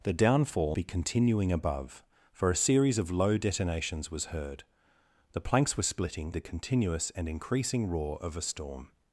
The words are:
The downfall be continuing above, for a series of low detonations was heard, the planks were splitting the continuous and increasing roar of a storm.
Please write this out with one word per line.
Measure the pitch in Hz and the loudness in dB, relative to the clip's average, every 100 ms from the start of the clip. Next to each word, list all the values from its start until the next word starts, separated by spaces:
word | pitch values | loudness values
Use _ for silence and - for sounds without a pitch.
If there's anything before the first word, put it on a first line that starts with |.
The | - | -2
downfall | 87 113 139 143 - 78 | 4 6 6 2 0 0
be | 78 | 0
continuing | 87 90 82 120 120 110 92 | -2 -2 0 2 4 4 2
above, | 85 78 69 67 - _ _ _ | 2 0 -4 -8 -16 _ _ _
for | - 92 | 0 2
a | 90 | 2
series | - 135 139 110 | 4 4 4 2
of | 87 | 0
low | 90 98 107 | 2 2 2
detonations | 104 - 90 82 - 80 73 | 0 0 0 -2 -4 -6 -6
was | 78 - | -8 -6
heard, | 80 71 67 - _ _ _ _ _ _ | -6 -6 -10 -18 _ _ _ _ _ _
the | 87 | -8
planks | - 127 143 - | 0 2 2 0
were | |
splitting | 95 - 87 - 80 | -4 -2 -4 -4 -6
the | 82 | -6
continuous | - 82 - 127 98 82 - | -6 -10 0 0 2 0 -4
and | - 82 | -4 -4
increasing | 80 - 131 123 123 101 | -6 -2 -2 0 -2 -2
roar | 85 76 73 | -2 -2 -4
of | 87 80 | -6 -6
a | |
storm. | - - 71 67 65 _ _ | -8 -8 -10 -10 -14 _ _